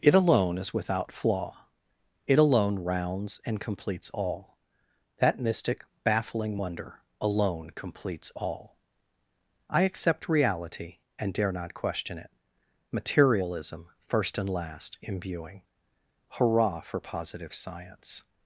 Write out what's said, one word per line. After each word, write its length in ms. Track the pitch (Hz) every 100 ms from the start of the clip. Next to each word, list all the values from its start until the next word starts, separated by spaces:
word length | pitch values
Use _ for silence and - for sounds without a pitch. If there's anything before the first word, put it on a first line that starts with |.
It 140 | 147
alone 420 | 185 180 123 92 87
is 160 | 95
without 380 | 104 - 92 -
flaw, 540 | - 117 95 90 - _ _ _ _ _ _
it 140 | - 135
alone 400 | 151 120 101 98
rounds 600 | 87 90 90 95 101 -
and 140 | - 107
completes 500 | - 101 - 90 -
all, 480 | - 92 85 98 _ _ _ _ _ _ _
That 220 | 127 -
mystic 460 | 117 110 - 113 - _
baffling 560 | - 110 - 113 107 101
wonder 440 | 92 85 - - _ _
alone 500 | 107 104 101 82 80
completes 600 | - 95 - 98 82 -
all. 440 | - 92 80 - _ _ _ _ _ _ _ _ _ _
I 140 | 151
accept 460 | 190 - 175 160 -
Reality 720 | 156 123 87 85 - 85 - _ -
and 140 | 101
dare 180 | 95 101
not 220 | 90 87
question 440 | - 98 - - 85
it, 140 | - _ _ _ _ _ _
Materialism 960 | 104 - - 139 107 90 85 - 82 85 _
first 380 | _ 113 101 -
and 120 | 98
last 500 | 92 82 78 - -
imbuing. 600 | - 95 98 87 82 98 _ _ _ _ _ _ _
Hurrah 480 | - 120 113 110 85
for 200 | - 92
positive 540 | - 87 82 85 82
science! 680 | - - 87 90 - - - _ _